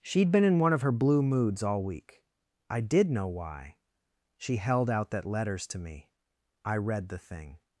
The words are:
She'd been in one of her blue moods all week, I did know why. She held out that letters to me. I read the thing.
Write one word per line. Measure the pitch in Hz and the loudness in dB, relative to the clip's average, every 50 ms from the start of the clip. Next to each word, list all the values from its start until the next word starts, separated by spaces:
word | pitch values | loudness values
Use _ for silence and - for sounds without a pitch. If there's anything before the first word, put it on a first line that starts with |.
She'd | _ - - 180 202 175 | _ 0 2 2 4 4
been | 180 202 202 | 6 6 6
in | 196 180 165 | 6 6 4
one | 160 165 165 | 4 4 2
of | 135 | 2
her | 131 139 | 2 0
blue | 120 117 131 139 147 147 | 2 2 4 4 4 4
moods | 139 135 135 127 120 110 98 95 110 | 4 2 2 2 2 0 0 -2 -2
all | 101 104 101 95 | -2 -2 -2 -4
week, | 95 90 65 _ - _ _ _ _ _ _ _ _ _ _ _ _ | -6 -8 -10 _ -18 _ _ _ _ _ _ _ _ _ _ _ _
I | 117 120 | -4 -4
did | 113 104 151 185 208 175 | -2 2 4 4 4 4
know | 135 104 95 | 2 -2 -2
why. | 92 87 87 85 80 76 71 67 73 - _ _ _ _ _ _ _ _ _ _ _ _ | -4 -6 -8 -8 -10 -12 -12 -14 -16 -20 _ _ _ _ _ _ _ _ _ _ _ _
She | _ - - 127 | _ -6 -4 -4
held | 107 95 123 127 127 127 117 | -4 -2 0 0 0 2 0
out | 117 107 107 _ | 0 -2 -2 _
that | - 101 - | -6 -6 -6
letters | 98 104 107 110 107 98 87 - | -4 -4 -4 -2 -4 -4 -6 -8
to | - - | -10 -10
me. | 92 85 82 78 73 - _ _ _ _ _ _ _ _ _ _ _ _ | -10 -10 -10 -12 -16 -18 _ _ _ _ _ _ _ _ _ _ _ _
I | 104 107 | -4 -2
read | 107 104 110 110 104 92 92 | -2 -2 -2 -4 -4 -6 -8
the | 92 | -10
thing. | 90 - _ 90 80 78 73 73 - _ _ _ _ | -12 -12 _ -14 -14 -14 -16 -18 -20 _ _ _ _